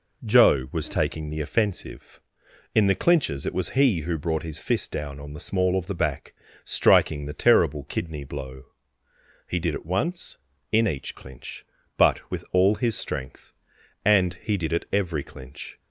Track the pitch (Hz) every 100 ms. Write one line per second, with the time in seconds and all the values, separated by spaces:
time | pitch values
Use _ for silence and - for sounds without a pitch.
0 | _ _ 113 120 107 71 65 80 78 -
1 | 78 80 76 78 73 - 107 92 64 58
2 | - - _ _ _ - _ 110 101 95
3 | - 175 - 71 82 90 90 131 139 87
4 | 76 80 85 80 82 76 - - - 78
5 | 73 69 73 76 - 95 92 92 87 85
6 | 78 71 - _ _ - - - 110 92
7 | - 76 71 73 120 113 80 73 69 -
8 | 82 78 69 71 65 67 67 _ _ _
9 | _ _ _ _ _ 90 80 76 80 92
10 | 151 - - - _ _ _ 113 110 69
11 | - - 67 65 - - _ _ _ -
12 | 82 - - 87 - 92 95 104 120 -
13 | - 71 65 - - _ _ _ _ _
14 | 104 104 90 - - 101 87 85 - 101
15 | 87 80 71 69 65 65 - - _